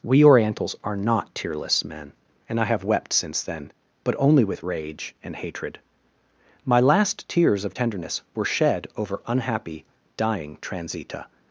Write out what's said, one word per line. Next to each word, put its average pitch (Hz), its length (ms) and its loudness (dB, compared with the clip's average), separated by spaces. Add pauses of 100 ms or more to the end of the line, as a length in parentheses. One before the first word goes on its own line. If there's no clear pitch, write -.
We 135 200 4
Orientals 110 600 6
are 104 120 -4
not 104 400 -2
tearless 76 500 -4
men, 78 280 -12 (360)
and 117 100 0
I 113 60 4
have 104 180 0
wept 101 300 0
since - 300 -4
then, 80 280 -8 (320)
but 120 140 0
only 139 260 6
with 90 220 -4
rage 80 600 -6
and 90 120 -10
hatred. 78 440 -10 (880)
My 123 140 4
last 160 480 2
tears 110 380 2
of 98 100 -6
tenderness 104 480 -4 (140)
were 104 100 -2
shed 104 420 0 (100)
over 101 300 -4
unhappy, 113 600 -4 (300)
dying 92 440 -2
Transita. 82 680 -8 (240)